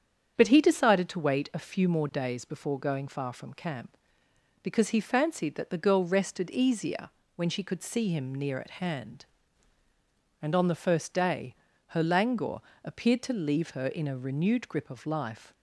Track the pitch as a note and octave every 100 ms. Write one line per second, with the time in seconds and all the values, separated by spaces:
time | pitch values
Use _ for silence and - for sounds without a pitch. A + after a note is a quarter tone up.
0 | _ _ _ - G#3 C#4+ E4+ D#4 A#3+ F#3+
1 | F3 F3+ D3 C3+ C#3+ D#3+ - - F#3 E3
2 | D3 C#3+ B2+ B2 - D3+ D3+ C#3 D3 C3+
3 | C#3 - B2+ - C#3 - F3 B2+ - _
4 | _ _ _ _ _ _ F#3+ - G#3+ A3
5 | - B3+ D#4+ - D#3 D3+ - F3 G3+ G3
6 | F3 F#3+ F#3 - F3 A#3+ C4 A3 - -
7 | - _ _ - F3 - F#3 F#3 - A#3
8 | G#3+ E3 C3 C3+ C#3+ C3 - - F3+ C#3+
9 | A2 A#2 - _ _ _ _ _ _ _
10 | _ _ _ _ D3+ F3+ F3+ D#3+ F#3+ E3
11 | - F3+ F3+ D3 B2+ - _ _ _ E3
12 | E3 F3 A#3 A#3 C#3+ - - _ - -
13 | A#3 B3 - A#3 D3 D3 E3 C3+ C3 -
14 | D3 C3 C3 C#3 F#3 A#3+ - D#3 - B2
15 | D3+ D#3 A#2 G#2+ - _